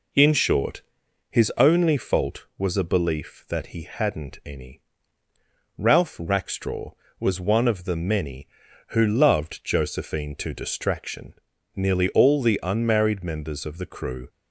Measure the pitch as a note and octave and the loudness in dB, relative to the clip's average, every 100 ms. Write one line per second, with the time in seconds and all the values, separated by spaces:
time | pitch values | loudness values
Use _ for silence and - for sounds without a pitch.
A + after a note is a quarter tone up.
0 | _ - D3 D3 - D2 C2+ - _ _ | _ 4 4 4 0 0 0 -8 _ _
1 | _ _ _ A#2+ A2 - C#3 E3+ E3+ D3 | _ _ _ 2 2 4 4 6 2 0
2 | - E2 C#2 - - - F#2+ F#2 E2+ F#2 | 2 0 0 -6 -20 -4 -2 0 2 2
3 | E2+ D#2+ D2 - _ E2 - E2 D#2 - | 2 -2 -6 -18 _ -6 -6 -12 -12 -4
4 | G#2+ E2 C#2 - - C#2 B1+ C2 _ _ | -4 -4 -10 -12 -12 -12 -14 -18 _ _
5 | _ _ _ _ _ _ _ - G#2+ D3+ | _ _ _ _ _ _ _ -2 2 2
6 | E3+ - E2+ G2 - - C2+ A1 A1 _ | 2 -6 -2 -2 -2 -8 -6 -6 -8 _
7 | _ _ A2+ F2 F2+ A2 B2 F#2+ F2+ E2 | _ _ -2 0 0 2 2 0 -4 -2
8 | F2+ G#2 D2+ C2 - _ _ - _ A2+ | 0 -2 -2 -8 -16 _ _ -20 _ 0
9 | A2 A2 D3 D#2+ D#2 - - E2+ D2+ - | 2 4 4 2 -2 -10 -2 -2 0 -4
10 | - D#2+ D2 C#2+ D#2+ C#2+ - - - E2 | -6 -6 -6 -6 -8 -6 -8 -4 -4 -4
11 | - - - - _ _ _ G2+ F#2+ F#2 | -6 -12 -14 -20 _ _ _ -2 0 2
12 | F#2 - C3 D3 A#2 G#2+ F2+ G#2 A#2 G#2+ | 2 4 4 4 2 0 -2 -2 0 2
13 | G#2+ G2+ F2 D#2 D2+ D2+ D2+ D#2+ F2 - | 2 -2 -4 -6 -6 -6 -8 -8 -10 -6
14 | C#2+ B1+ B1+ _ _ | -6 -6 -12 _ _